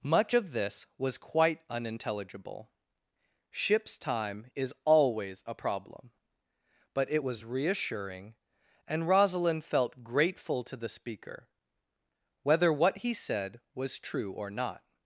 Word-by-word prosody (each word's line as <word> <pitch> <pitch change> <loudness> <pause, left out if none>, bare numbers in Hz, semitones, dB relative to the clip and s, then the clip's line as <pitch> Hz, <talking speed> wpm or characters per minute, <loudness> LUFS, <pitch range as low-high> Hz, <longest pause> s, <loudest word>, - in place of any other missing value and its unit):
Much 185 - +4
of 225 -8 +3
this 100 +2 -1
was 130 -1 -1
quite 160 +2 +2
unintelligible 105 -5 -6 0.8
ship's 215 +1 +2
time 105 -1 -3
is 130 -2 -3
always 120 -11 +4
a 115 - -6
problem 100 +5 -6 0.9
but 135 - +1
it 155 -2 +2
was 120 -4 -2
reassuring, 110 - -2 0.5
and 160 +2 -1
Rosalind 180 -4 +4
felt 125 -5 0
grateful 135 0 +1
to 130 - -8
the 115 -1 -6
speaker, 110 0 -8 1.0
whether 160 +3 +5
what 170 +6 +4
he 240 0 -1
said 105 - -2
was 130 0 -2
true 95 -2 -4
or 100 -1 -6
not. 100 - -5
130 Hz, 125 wpm, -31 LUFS, 110-160 Hz, 1.0 s, whether